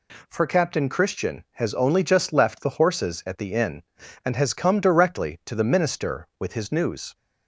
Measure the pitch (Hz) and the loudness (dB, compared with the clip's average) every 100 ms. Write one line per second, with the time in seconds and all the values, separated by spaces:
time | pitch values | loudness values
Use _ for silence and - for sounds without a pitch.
0 | _ - _ - 160 180 175 156 139 - | _ -20 _ -2 2 2 2 0 -2 0
1 | 196 - 98 69 _ - 113 - 127 180 | -2 0 -6 -6 _ -4 -2 0 2 2
2 | 185 185 - 147 113 - 139 - 165 - | 4 2 4 2 2 0 -8 2 0 2
3 | 92 85 - 92 101 110 104 73 _ _ | -6 -6 -10 -8 -4 -2 -2 -4 _ _
4 | - - 127 117 139 - 180 208 185 165 | -20 -8 -6 -2 -2 0 0 2 4 4
5 | 175 104 80 76 - 107 110 170 151 - | 2 0 -6 -6 -8 -2 0 2 0 -4
6 | 90 67 - _ 92 113 104 156 147 71 | -6 -6 -12 _ -6 -6 -4 -2 -2 -6
7 | - _ _ _ | -14 _ _ _